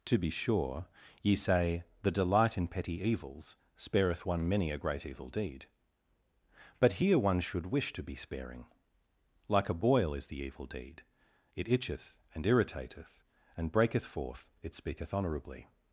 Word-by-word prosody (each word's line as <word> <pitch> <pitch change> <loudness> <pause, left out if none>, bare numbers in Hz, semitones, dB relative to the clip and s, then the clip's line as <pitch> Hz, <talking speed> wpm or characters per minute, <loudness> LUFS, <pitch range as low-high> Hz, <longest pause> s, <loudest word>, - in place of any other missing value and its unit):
To - - +4
be - - -1
sure, 65 0 -1 0.3
ye 100 -1 +5
say: 85 -3 +2 0.2
"The 100 -2 +2
delight 105 +4 +4
in 90 -2 0
petty 85 +1 -5
evils 95 -11 -3 0.2
spareth 90 -1 +1
one 85 -3 -1
many 95 -4 +1
a 75 - -4
great - - -3
evil 65 -2 -11
deed." 65 +1 -5 1.1
But 125 - +7
here 185 0 +5
one 95 -3 +3
should 85 0 -3
wish 140 +7 0
to - - -7
be - - -10
sparing. 60 -2 -10 0.8
Like 100 -1 +3
a - - 0
boil 115 - +4
is 70 - -8
the 70 - -9
evil 70 0 -9
deed: 65 +2 -12 0.5
it - - -5
itcheth 125 0 -1 0.2
and 80 - -7
irritateth 115 -1 0 0.3
and 80 -1 -4
breaketh 115 +1 +4
forth 65 -1 -9
it - - -10
speaketh - - -8
honourably. 90 -7 -4
90 Hz, 160 wpm, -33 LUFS, 75-105 Hz, 1.1 s, But